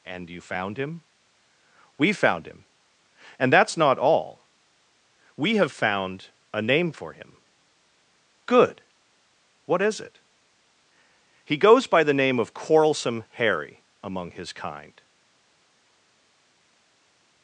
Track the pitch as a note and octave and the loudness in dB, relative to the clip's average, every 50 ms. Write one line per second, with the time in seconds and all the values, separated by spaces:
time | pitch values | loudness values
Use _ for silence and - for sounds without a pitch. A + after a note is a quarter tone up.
0 | _ F2+ F#2 F2+ F2+ E2 F2 F2 - - G2 F#2 F#2 G2 G#2 B2+ C3+ D3+ E3 E3+ | _ -14 -14 -14 -14 -14 -16 -18 -14 -10 -8 -8 -8 -8 -8 -8 -10 -10 -10 -16
1 | _ _ _ _ _ _ _ _ _ _ _ _ _ _ _ _ _ _ _ - | _ _ _ _ _ _ _ _ _ _ _ _ _ _ _ _ _ _ _ 0
2 | D3 G3+ G3 - - A#2 F#2+ E2 - - - - - _ _ _ _ _ _ _ | 0 0 2 2 0 0 0 0 -8 -16 -20 -20 -20 _ _ _ _ _ _ _
3 | _ _ _ _ - - - - C3 C3 C#3 F3+ G#3 - - E3+ D#3 C#3 B2+ - | _ _ _ _ -20 -20 -6 -2 2 4 6 4 4 4 0 0 2 2 2 2
4 | - C#3+ D#3+ G2 E2 - - _ _ _ _ _ _ _ _ _ _ _ _ _ | 2 0 0 0 -2 -6 -16 _ _ _ _ _ _ _ _ _ _ _ _ _
5 | _ _ _ _ _ _ _ - C#3 G#3+ A3+ G#3 F3 C3+ - - C3+ A2 G2+ G2 | _ _ _ _ _ _ _ -6 -4 -2 2 2 0 0 0 -2 -2 0 0 0
6 | F#2+ F#2 F#2 F#2+ - - _ _ _ _ - G#2+ G#2+ A2+ C3+ D#3+ F3+ E3 - - | -4 -6 -8 -12 -16 -20 _ _ _ _ -6 -4 0 2 2 2 0 -2 -6 -10
7 | F2+ D#2 D2+ E2+ - - _ _ _ _ _ _ _ _ _ _ _ _ _ _ | -16 -16 -16 -18 -20 -20 _ _ _ _ _ _ _ _ _ _ _ _ _ _
8 | _ _ _ _ _ _ _ _ _ - B3 B3+ E3 - - - _ _ _ _ | _ _ _ _ _ _ _ _ _ 2 4 4 4 4 0 -14 _ _ _ _
9 | _ _ _ _ _ _ _ _ _ _ _ _ _ - D#3+ F3+ G3 G#3+ G#3 - | _ _ _ _ _ _ _ _ _ _ _ _ _ -4 -2 0 0 -2 -4 -6
10 | - - _ _ _ _ _ _ _ _ _ _ _ _ _ _ _ _ _ _ | -14 -18 _ _ _ _ _ _ _ _ _ _ _ _ _ _ _ _ _ _
11 | _ _ _ _ _ _ _ _ _ - D3+ D3 E3 G#3 A#3 C4 A#3 - G3+ E3+ | _ _ _ _ _ _ _ _ _ -6 -2 4 6 6 6 6 4 2 2 2
12 | D#3+ D3 C#3 C#3 C3+ C3 B2+ A#2+ G#2+ - _ - - - D#3+ D#3 D#3 D#3 D3 - | 4 4 2 2 2 2 2 0 -2 -4 _ -16 -2 2 4 4 4 4 0 -2
13 | - C#3 A#2 A2+ A2 _ - - B2 G#2+ F#2+ D#2 C#2+ - - _ _ _ _ _ | -4 -6 -6 -6 -10 _ -6 -2 0 0 0 -2 -6 -12 -18 _ _ _ _ _
14 | - G2 F#2+ F#2 F2+ E2+ - F#2+ E2+ - - - - F2 D2 D2 D2 D2 _ - | -14 -10 -10 -8 -10 -10 -14 -14 -14 -14 -14 -12 -12 -12 -12 -14 -18 -20 _ -20
15 | _ _ _ _ _ _ _ _ _ _ _ _ _ _ _ _ _ _ _ _ | _ _ _ _ _ _ _ _ _ _ _ _ _ _ _ _ _ _ _ _
16 | _ _ _ _ _ _ _ _ _ _ _ _ _ _ _ _ _ _ _ _ | _ _ _ _ _ _ _ _ _ _ _ _ _ _ _ _ _ _ _ _
17 | _ _ _ _ _ _ _ _ | _ _ _ _ _ _ _ _